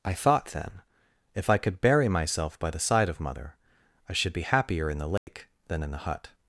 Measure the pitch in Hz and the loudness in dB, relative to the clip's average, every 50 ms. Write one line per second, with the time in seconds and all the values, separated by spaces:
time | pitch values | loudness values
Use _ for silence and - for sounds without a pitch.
0 | _ 95 92 - - 139 147 - - - - 76 - - - - _ _ _ _ | _ -4 -4 2 4 4 4 4 0 -4 -8 -8 -8 -8 -10 -16 _ _ _ _
1 | _ _ _ _ _ _ _ 101 - - 107 101 - 107 92 - - 120 139 151 | _ _ _ _ _ _ _ -4 2 2 2 4 2 -2 -2 2 4 4 4 4
2 | 135 107 95 85 78 78 - - 78 78 - _ - 82 78 80 - - 117 113 | 4 2 2 2 0 0 -2 -2 -2 -4 -4 _ -4 -4 -2 -2 0 2 4 4
3 | 107 87 78 - 80 69 65 - - 71 - _ _ _ _ _ _ _ _ _ | 4 2 0 -4 -6 -6 -6 -8 -12 -14 -16 _ _ _ _ _ _ _ _ _
4 | _ - 92 - - 92 85 87 82 - - 135 131 - 95 80 78 78 73 73 | _ -6 -4 -2 -2 -2 -2 -4 0 2 2 2 2 2 -2 0 0 -2 -2 -2
5 | 73 78 92 104 _ - _ - - _ _ _ _ - 85 80 76 73 71 73 | -2 -2 -2 -2 _ -6 _ -20 -20 _ _ _ _ -6 -4 -4 -2 -4 -6 -6
6 | - 87 78 - - - _ _ _ | -4 -6 -6 -6 -10 -18 _ _ _